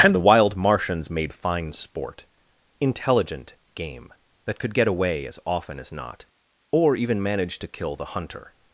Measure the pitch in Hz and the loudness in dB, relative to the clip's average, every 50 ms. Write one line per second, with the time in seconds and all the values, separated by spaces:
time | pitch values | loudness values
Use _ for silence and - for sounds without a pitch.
0 | - 98 95 90 85 101 110 117 107 104 - 92 95 101 104 98 - - 90 82 | 2 2 2 4 6 6 6 6 6 4 2 0 2 4 4 2 2 -4 -4 -4
1 | 76 69 82 80 80 76 - _ - 90 87 87 82 78 76 - - - _ 78 | -4 -4 -4 -4 -4 -4 -8 _ -4 -2 -2 -2 -4 -6 -6 -8 -8 -8 _ -8
2 | 67 62 - - - _ _ _ _ _ _ _ _ _ _ _ 143 135 120 - | -8 -8 -10 -16 -20 _ _ _ _ _ _ _ _ _ _ _ 0 0 0 0
3 | - 131 127 113 90 - 80 69 62 - - _ _ _ _ - 82 78 64 - | 2 4 4 4 4 2 -4 -10 -10 -16 -20 _ _ _ _ -8 -8 -8 -8 -12
4 | - - - _ _ _ _ _ _ - 104 _ - 113 104 127 113 107 95 87 | -16 -20 -20 _ _ _ _ _ _ -6 -6 _ -4 -2 2 2 4 4 4 2
5 | 92 90 82 73 69 65 - - _ 80 87 85 - - 73 67 65 - 80 76 | 2 0 0 -2 -4 -8 -12 -10 _ -4 -4 -4 -4 -8 -12 -12 -12 -10 -10 -10
6 | 64 60 - _ - _ _ _ _ _ _ _ _ _ - 160 170 151 131 127 | -10 -10 -12 _ -20 _ _ _ _ _ _ _ _ _ 4 6 6 6 4 4
7 | 120 117 117 101 98 98 104 101 90 87 - - - - - - 85 76 73 - | 2 0 2 0 2 0 0 0 0 -2 -4 -8 -10 -12 -8 -6 -4 -4 -4 -6
8 | 80 - - 95 82 78 - - - - _ _ _ _ | -8 -6 -6 -8 -8 -8 -12 -14 -14 -18 _ _ _ _